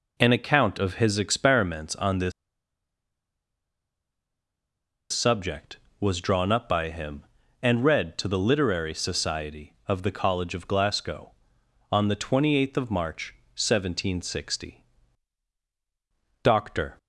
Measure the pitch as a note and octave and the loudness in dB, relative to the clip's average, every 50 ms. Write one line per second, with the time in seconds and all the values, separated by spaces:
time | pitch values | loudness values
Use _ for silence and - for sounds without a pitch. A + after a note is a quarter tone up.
0 | _ _ _ _ A#2+ A#2+ B2 A#2 - - D3+ D3 B2 G2+ - - G2 F#2+ F#2 - | _ _ _ _ 4 4 4 4 2 2 4 4 4 2 2 0 -2 -2 0 2
1 | A#2 A2 G2+ G#2+ G2 - - - - C3+ C3+ A#2+ G2+ F2 D#2+ D#2 D#2 D#2+ - - | 0 2 2 0 0 -2 -2 2 4 4 6 6 2 0 -4 -8 -8 -10 -6 -2
2 | - G2 F#2+ F#2 F2+ F2+ - _ _ _ _ _ _ _ _ _ _ _ _ _ | -2 0 0 0 -2 -2 -4 _ _ _ _ _ _ _ _ _ _ _ _ _
3 | _ _ _ _ _ _ _ _ _ _ _ _ _ _ _ _ _ _ _ _ | _ _ _ _ _ _ _ _ _ _ _ _ _ _ _ _ _ _ _ _
4 | _ _ _ _ _ _ _ _ _ _ _ _ _ _ _ _ _ _ _ _ | _ _ _ _ _ _ _ _ _ _ _ _ _ _ _ _ _ _ _ _
5 | _ _ - - - A#2+ A#2+ G#2+ F2+ F#2 D2 D2 - _ - _ _ _ _ _ | _ _ -6 0 2 2 2 2 -2 -8 -8 -8 -14 _ -20 _ _ _ _ _
6 | G2+ G2+ F2+ F2 - - G2 F2+ F2+ F#2+ A2 A#2+ - - F2+ E2+ E2 D#2+ D#2+ E2 | 0 0 0 0 0 0 2 2 4 2 2 0 0 -2 -2 -2 -2 -4 -8 -8
7 | D#2 D2+ D2 C#2+ - _ _ _ _ _ _ _ - B2 A#2+ A#2 B2 D3 D3+ A#2 | -8 -8 -10 -12 -16 _ _ _ _ _ _ _ 0 0 2 4 4 4 4 2
8 | F2+ D#2+ - - - G2 G2 F#2+ F#2 A2 C#3+ D3 D3 A#2 F#2 E2+ D#2+ D#2 D#2+ - | 0 -2 -6 -6 -4 -2 -2 0 2 2 2 2 2 0 0 -2 -4 -6 -6 -6
9 | - - F2 - - F2+ D#2 D#2 D#2 D2+ D2+ D2+ D#2 - _ _ _ - G2+ F#2+ | -6 -4 -4 -4 -4 -2 -4 -4 -6 -8 -10 -14 -18 -18 _ _ _ -4 -4 -2
10 | F#2 G2+ F#2+ - - G2 F#2 F2+ F2+ E2+ - F2 - - G2+ G2 G2 G#2 G#2 - | -2 -4 -4 0 0 0 0 0 -2 -4 -6 -10 -6 -2 0 2 2 2 0 -4
11 | - - - - - - _ _ _ _ _ _ _ _ _ _ _ _ - G#2 | -6 -8 -10 -10 -12 -20 _ _ _ _ _ _ _ _ _ _ _ _ 0 2
12 | G#2 G2+ G#2 - - - C3+ C3 D3 D3+ D3 C#3 C3+ C3+ - D3 B2+ A2 G#2 F2+ | 2 2 0 -2 -2 0 0 2 2 2 2 2 0 0 -2 -6 -4 -2 -2 -2
13 | E2+ D#2+ D2+ - - - - _ _ _ _ - - - A#2+ G#2 F#2+ F#2 E2+ - | -2 -4 -8 -10 -14 -14 -16 _ _ _ _ -6 0 2 2 2 2 -2 -4 -4
14 | - G2 F#2 F2+ - - - D#2 - - - - - - - _ _ _ _ _ | -4 -2 -4 -4 -6 -6 -8 -8 -6 -8 -8 -8 -8 -14 -16 _ _ _ _ _
15 | _ _ _ _ _ _ _ _ _ _ _ _ _ _ _ _ _ _ _ _ | _ _ _ _ _ _ _ _ _ _ _ _ _ _ _ _ _ _ _ _
16 | _ _ _ _ _ _ _ _ _ B2 A2 G#2 - - - - D2+ C#2 - _ | _ _ _ _ _ _ _ _ _ 4 4 4 0 -2 -6 -6 -6 -6 -8 _
17 | _ | _